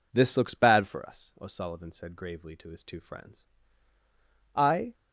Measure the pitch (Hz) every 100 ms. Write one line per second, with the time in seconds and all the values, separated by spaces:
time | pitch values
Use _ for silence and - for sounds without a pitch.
0 | _ 117 127 - 120 - 120 107 101 -
1 | - - - _ 98 - 90 85 85 -
2 | 87 85 90 85 80 78 82 82 - 113
3 | _ - - - _ _ _ _ _ _
4 | _ _ _ _ _ - 143 170 240 -
5 | _